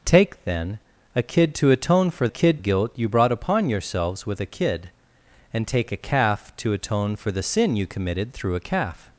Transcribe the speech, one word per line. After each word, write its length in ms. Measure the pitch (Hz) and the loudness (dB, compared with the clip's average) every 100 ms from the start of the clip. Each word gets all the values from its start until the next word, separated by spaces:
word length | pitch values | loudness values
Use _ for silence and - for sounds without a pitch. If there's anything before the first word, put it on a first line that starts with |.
Take, 400 | - 170 202 - | 6 6 6 -2
then, 340 | - 85 85 107 _ _ _ | -4 -2 -4 -8 _ _ _
a 80 | 123 | -4
kid 300 | - - 165 | 0 2 2
to 160 | - 143 | 2 4
atone 380 | 131 - 180 180 | 4 4 2 2
for 180 | - 120 | 0 -4
kid 300 | - 170 156 | 2 2 2
guilt 360 | 98 95 113 | 0 0 0
you 140 | - 113 | -2 0
brought 240 | 117 120 | 2 2
upon 380 | 117 - 214 180 | 2 0 0 0
yourselves 560 | 101 - 95 85 95 - | -2 -2 -2 -2 -4 -6
with 140 | 98 | -6
a 60 | 95 | -6
kid, 440 | - 175 82 90 _ _ _ _ _ _ | -4 -2 -2 -8 _ _ _ _ _ _
and 140 | 113 110 | -6 -2
take 260 | 123 113 | -2 -2
a 40 | 98 | -6
calf 580 | - 139 113 104 - - | -2 0 2 0 -8 -6
to 140 | 113 | -4
atone 440 | 101 - 104 104 104 | -4 -2 -2 -2 -2
for 160 | 107 | -4
the 100 | 95 | -4
sin 340 | - 214 226 107 | -2 0 2 0
you 100 | 92 | -2
committed 460 | - 90 87 110 | -4 0 0 -2
through 240 | - 98 90 | -4 -4 -4
a 40 | |
calf. 480 | - 190 107 - - | -2 -4 -4 -8 -20